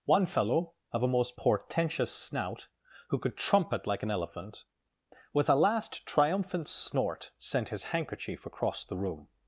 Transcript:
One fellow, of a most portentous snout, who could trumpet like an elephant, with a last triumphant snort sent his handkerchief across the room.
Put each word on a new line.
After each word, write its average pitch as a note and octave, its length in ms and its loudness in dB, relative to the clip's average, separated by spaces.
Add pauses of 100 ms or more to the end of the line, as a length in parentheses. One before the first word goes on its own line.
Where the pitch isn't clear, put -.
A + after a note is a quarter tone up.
One F#3 200 6
fellow, C3 480 0 (180)
of A#2 120 0
a B2+ 40 2
most B2 300 0
portentous C3 720 0
snout, - 580 -4 (400)
who C3+ 100 0
could - 180 -2
trumpet - 480 2
like G2+ 180 -2
an G#2+ 80 -2
elephant, F#2+ 520 -6 (720)
with D3 160 2
a C#3 80 6
last G#3 500 0
triumphant E3+ 640 0
snort - 680 -2
sent - 320 -2
his G#2+ 160 -4
handkerchief - 640 -4
across - 380 -4
the F#2+ 120 -4
room. F2 320 -4 (180)